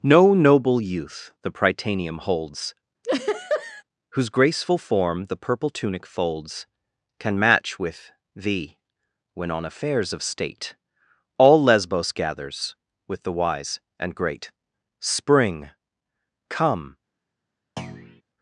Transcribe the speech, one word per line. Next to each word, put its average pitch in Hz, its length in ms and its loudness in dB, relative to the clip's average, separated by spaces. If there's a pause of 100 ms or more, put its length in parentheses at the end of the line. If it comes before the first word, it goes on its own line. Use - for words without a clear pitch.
No 175 300 8
noble 139 480 6
youth 90 500 -8 (120)
the 92 80 -6
prytaneum 92 680 -2
holds, 80 540 -4 (1400)
Whose 127 180 -2
graceful 156 480 0
form 92 500 -2
the - 120 -8
purple 131 320 -4
tunic 95 360 -6
folds 80 600 -6 (520)
Can 101 220 -4
match - 400 2
with - 320 -8 (240)
thee, 98 420 -6 (560)
when 87 180 -6
on 82 120 -6
affairs 117 480 -4
of 80 120 -10
state - 500 -10 (640)
All 147 240 8
Lesbos 95 500 2
gathers 73 600 -8 (320)
with 95 160 -8
the 95 100 -4
wise 82 480 -4 (200)
and 87 140 -6
great. 80 380 -6 (480)
SPRING 95 720 0 (800)
Come 87 480 -4 (1500)